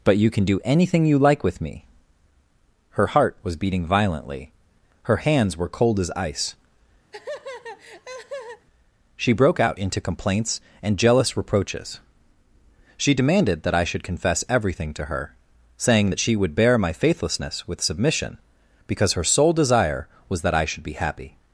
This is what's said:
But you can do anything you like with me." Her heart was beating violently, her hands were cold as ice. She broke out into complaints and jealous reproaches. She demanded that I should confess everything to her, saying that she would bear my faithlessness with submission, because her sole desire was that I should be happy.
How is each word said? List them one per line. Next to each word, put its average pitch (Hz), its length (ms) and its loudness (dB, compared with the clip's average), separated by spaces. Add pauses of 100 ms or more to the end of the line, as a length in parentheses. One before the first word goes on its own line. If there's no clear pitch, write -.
But 101 140 4
you 107 140 4
can 101 140 0
do 95 180 2
anything 165 420 4
you 147 140 4
like 143 240 4
with - 180 -2
me." 78 240 -10 (1040)
Her 101 160 2
heart 135 360 2
was 90 120 -4
beating 92 300 -2
violently, 78 640 -2 (520)
her 110 140 2
hands 127 400 0
were 87 120 -4
cold 117 300 0
as 87 160 -2
ice. 87 400 -6 (2500)
She - 180 -2
broke 131 260 2
out 98 180 -2
into 98 240 -6
complaints 98 600 -4 (200)
and 101 160 -2
jealous 120 380 2
reproaches. - 640 -4 (1000)
She 143 160 0
demanded 127 500 2
that 85 120 0
I 87 80 2
should 87 200 -4
confess 85 460 -2
everything 92 460 -2
to 76 100 -8
her, 73 300 -8 (400)
saying 104 360 2
that 90 100 -2
she 117 160 0
would 92 200 0
bear 120 220 4
my 90 160 0
faithlessness - 760 -4
with 87 160 -8
submission, 104 560 -2 (480)
because 101 260 0
her 90 100 -2
sole 156 300 4
desire 117 540 2 (220)
was 92 140 -4
that 85 120 0
I 80 100 2
should 78 180 -8
be 76 100 -12
happy. 73 440 -8 (160)